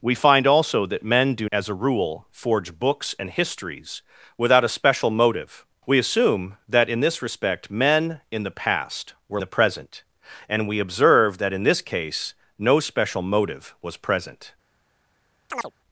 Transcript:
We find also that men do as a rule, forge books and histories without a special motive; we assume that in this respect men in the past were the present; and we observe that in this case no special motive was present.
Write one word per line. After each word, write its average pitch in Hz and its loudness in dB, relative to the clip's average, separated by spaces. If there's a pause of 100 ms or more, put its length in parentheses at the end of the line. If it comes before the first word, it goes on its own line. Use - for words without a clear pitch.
We 123 0
find 139 4
also 139 2
that 92 -6
men 123 2
do 107 -4
as 101 -4
a 104 -6
rule, 92 -4
forge 92 -2
books - -4
and 95 -8
histories - -8 (360)
without 120 6
a 117 0
special 135 2
motive; 110 0 (200)
we 135 2
assume 117 0 (100)
that 120 4
in 117 -4
this 156 -2
respect 98 -4
men 151 0 (100)
in 110 -6
the 95 -8
past - -6 (140)
were 101 -4
the 92 -6
present; - 0 (420)
and 110 -2
we 107 -4
observe 104 4
that 98 0
in 98 -4
this 165 2
case - -8 (240)
no 127 4
special 104 -2
motive 95 -2
was 85 -10
present. - -4 (1400)